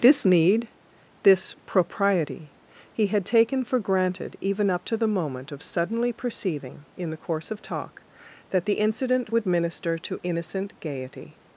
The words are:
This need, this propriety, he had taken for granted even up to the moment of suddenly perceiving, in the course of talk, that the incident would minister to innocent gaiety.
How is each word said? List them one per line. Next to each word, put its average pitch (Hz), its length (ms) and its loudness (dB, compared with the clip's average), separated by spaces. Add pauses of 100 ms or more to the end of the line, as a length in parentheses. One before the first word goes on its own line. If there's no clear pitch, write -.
This 262 240 6
need, 185 420 4 (540)
this - 340 4 (120)
propriety, 175 840 0 (380)
he 214 160 0
had 190 160 0
taken 233 400 2
for 254 140 -2
granted 185 640 0
even 196 300 0
up 180 140 -2
to 226 100 -2
the 220 100 0
moment 147 460 -2
of 143 100 -10
suddenly 226 480 -2
perceiving, 147 760 -6 (100)
in 175 140 -4
the 156 80 -6
course 156 320 -4
of 208 100 -6
talk, - 440 -8 (440)
that 185 160 0
the 208 160 0
incident 233 540 0
would 226 160 0
minister 170 500 0
to - 240 -8
innocent 175 600 -4
gaiety. 139 560 -8 (180)